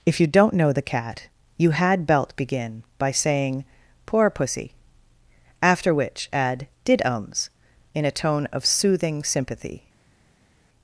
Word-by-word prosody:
If 170 0 +1
you 170 - +6
don't 200 +7 +5
know 155 -5 +3
the 140 - -1
cat, 115 -4 -6 0.3
you 170 0 +4
had 180 +1 +2
belt 145 -4 +2
begin 120 -4 -6 0.2
by 135 0 -1
saying, 135 -1 0 0.4
"Poor 220 -2 +3
pussy." 135 -8 -4 0.9
After 180 +1 +4
which 140 -5 -3
add 130 -1 -1 0.2
"did 255 0 +3
'ums" 120 -5 -3 0.4
in 150 - -2
a 140 -1 -1
tone 150 -2 -1
of 140 - -8
soothing 170 -7 +2
sympathy. 130 -6 -4
145 Hz, 140 wpm, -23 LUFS, 135-170 Hz, 0.9 s, you